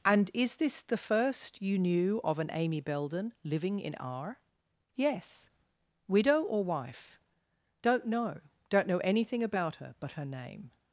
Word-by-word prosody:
"And 200 -1 +6
is 245 0 +1
this 300 -5 0
the 230 - -1
first 230 +3 0
you 195 0 +1
knew 180 +4 +2
of 155 0 0
an 160 0 -2
Amy 160 -1 -1
Belden 150 - -4
living 175 +6 -1
in 155 -5 -6
R?" 135 - -8 0.5
"Yes." 285 +2 -2 0.6
"Widow 220 +10 +6
or 215 -8 0
wife?" 145 -9 -6 0.6
"Don't 240 0 +3
know; 230 -1 -1 0.3
don't 200 -1 +5
know 180 -1 +2
anything 225 +5 +2
about 185 -8 -1
her - - -15
but 145 -2 -9
her 150 -3 -7
name." 130 -2 -11
195 Hz, 155 wpm, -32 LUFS, 160-230 Hz, 0.6 s, And